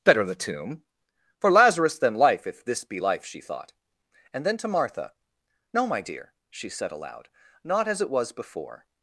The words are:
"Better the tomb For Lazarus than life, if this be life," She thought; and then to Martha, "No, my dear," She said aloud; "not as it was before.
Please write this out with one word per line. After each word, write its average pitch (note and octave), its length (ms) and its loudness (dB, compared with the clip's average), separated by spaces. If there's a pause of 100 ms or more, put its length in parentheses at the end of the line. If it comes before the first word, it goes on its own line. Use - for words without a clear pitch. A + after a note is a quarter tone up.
"Better A2+ 220 6
the F#2 100 -6
tomb F#2 480 -10 (560)
For G3+ 120 4
Lazarus F3 480 6
than A#2 160 2
life, A2+ 320 4
if - 180 -10
this A#2+ 180 -4
be F#2+ 160 -8
life," F#2 280 -2
She - 160 -14
thought; - 320 -12 (600)
and C3+ 120 -8
then G#3+ 140 -2
to - 80 -8
Martha, D3 460 -4 (600)
"No, A#3+ 140 0
my B2+ 140 -2
dear," D2+ 320 -14 (160)
She - 200 -14
said F2+ 220 -6
aloud; C#2+ 380 -14 (340)
"not G3+ 240 -2
as G#3 140 -4
it G3 80 -2
was B2 220 -2
before. C#2+ 540 -12 (180)